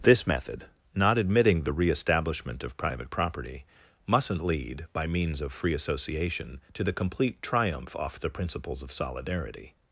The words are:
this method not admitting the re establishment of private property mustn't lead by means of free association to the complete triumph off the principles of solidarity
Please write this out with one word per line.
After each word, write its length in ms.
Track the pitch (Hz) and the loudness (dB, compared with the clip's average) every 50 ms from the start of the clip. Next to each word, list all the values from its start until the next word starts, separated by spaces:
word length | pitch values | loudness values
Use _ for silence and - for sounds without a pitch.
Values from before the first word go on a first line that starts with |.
| - | 10
this 220 | 120 123 120 - | 8 8 8 6
method 400 | - 73 62 - - 60 - - - _ _ _ _ _ | 0 -2 -2 -2 -8 -10 -10 -12 -18 _ _ _ _ _
not 240 | 95 98 101 113 117 | 4 4 6 6 4
admitting 420 | 101 92 101 117 117 110 95 80 | 2 4 4 6 6 6 6 6
the 120 | 71 76 73 | 2 0 2
re 180 | 80 87 85 | 2 4 4
establishment 720 | 73 - - - 80 82 80 82 76 - - 64 62 65 - | 4 2 2 2 2 2 2 0 -4 -4 -6 -8 -8 -8 -8
of 120 | 64 - | -10 -8
private 360 | - - 85 - 62 62 67 | -4 -4 -4 -4 -6 -10 -6
property 540 | - - 85 85 - 73 58 62 65 67 - _ _ - - _ _ _ _ | -2 -2 -2 -2 -2 -6 -8 -8 -10 -12 -16 _ _ -20 -20 _ _ _ _
mustn't 360 | - 110 135 139 - 101 80 | 2 2 2 4 2 -2 0
lead 440 | 82 90 82 73 62 57 65 71 80 - | 0 0 0 0 -2 -6 -10 -10 -12 -8
by 160 | _ 82 80 82 | _ -4 -2 0
means 340 | 85 90 87 80 76 71 | 0 0 0 0 -2 -4
of 100 | 73 67 | -4 -6
free 220 | - - - 87 78 | -6 -2 -2 0 0
association 840 | 71 - - 73 67 - - 78 78 87 87 - - - 57 - - _ _ _ | 0 0 -2 -2 -2 -2 -4 -2 -2 -2 -2 -2 -6 -8 -10 -12 -16 _ _ _
to 100 | - 92 | -2 -2
the 80 | 95 | -2
complete 500 | 95 - 98 90 - - 135 123 - _ | 0 0 -2 -2 0 0 0 0 0 _
triumph 540 | - - - - - 95 76 64 62 - - | -6 0 2 2 2 2 -2 -4 -8 -8 -6
off 240 | - 76 76 - - | -6 -6 -6 -6 -4
the 100 | - 78 | -6 -6
principles 540 | - - 90 85 - - 65 - 73 64 67 | -4 -4 -4 -4 -4 -6 -6 -6 -8 -8 -8
of 80 | 67 | -10
solidarity 840 | - - - 64 64 65 64 90 90 87 71 53 - - - - _ _ _ _ | -6 -6 -6 -4 -6 -6 -4 -4 -4 -4 -4 -6 -10 -14 -16 -18 _ _ _ _